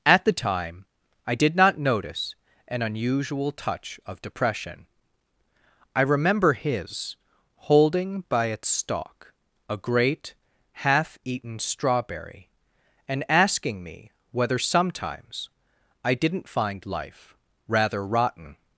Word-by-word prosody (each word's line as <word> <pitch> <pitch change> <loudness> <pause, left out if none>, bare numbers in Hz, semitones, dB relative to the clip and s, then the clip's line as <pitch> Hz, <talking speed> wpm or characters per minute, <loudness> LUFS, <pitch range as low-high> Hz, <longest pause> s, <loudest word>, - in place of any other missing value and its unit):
At 180 +1 +8
the 220 - +5
time 90 +1 -4 0.4
I 120 - 0
did 150 +5 +3
not 190 0 +7
notice 130 -9 -1 0.3
an 125 -1 -4
unusual 135 +6 -2
touch 145 - -7
of - - -12
depression. - - -4 1.1
I - - +5
remember 165 +8 +4
his 150 -2 -5 0.4
holding 180 +6 +3
by 115 -1 +2
its 110 -1 -4
stalk - - -3 0.4
a 105 - -3
great 120 - 0 0.4
half 140 +3 +2
eaten 120 -3 -7
strawberry 125 0 -2 0.6
and 135 +2 -3
asking 160 - +4
me 80 -2 -16 0.2
whether 125 +1 +1
sometimes 175 +5 -1 0.5
I 125 +1 +3
didn't 160 +8 -2
find 100 -3 -3
life - - -9 0.3
rather 110 -3 +1
rotten. 100 - -1
130 Hz, 110 wpm, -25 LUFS, 110-155 Hz, 1.1 s, At